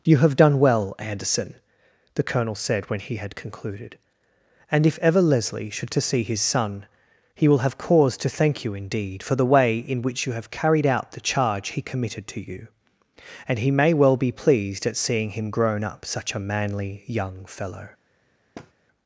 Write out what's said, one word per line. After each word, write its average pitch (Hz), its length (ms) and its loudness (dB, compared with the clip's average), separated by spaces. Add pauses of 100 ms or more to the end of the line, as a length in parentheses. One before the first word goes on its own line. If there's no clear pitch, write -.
"You 156 140 8
have 139 180 4
done 147 240 6
well, 113 380 4
Anderson," 107 600 -6 (580)
the - 80 -2
colonel 113 320 -2
said 104 340 -4
when 107 100 -4
he 117 180 -8
had 101 180 -10
concluded; 104 640 -12 (720)
"and 151 160 4
if 156 100 2
ever 170 240 4
Leslie 113 480 0
should - 220 -8
to 143 140 0
see 123 200 -2
his 104 180 -4
son 101 460 -2 (480)
he 156 140 2
will 147 100 6
have 123 180 0
cause 151 420 4
to 131 120 -2
thank 151 340 0
you, 104 120 -4
indeed, 98 480 -6
for - 100 -2
the 127 120 2
way 123 340 4
in 127 220 -4
which 123 260 -4
you 127 60 -4
have 113 180 -10
carried 156 340 2
out 127 280 0
the - 60 -14
charge 107 500 -2
he 135 120 -6
committed 117 460 -6
to - 120 -10
you, 101 280 -14 (800)
and 123 100 0
he 131 140 0
may 147 220 4
well 135 220 6
be 127 140 0
pleased 101 560 2
at 113 100 -2
seeing 110 360 -2
him 107 180 -6
grown 107 340 0
up - 220 -8
such - 300 -8
a 110 40 -4
manly 101 680 -4
young 95 380 -6
fellow. 95 420 -12 (1200)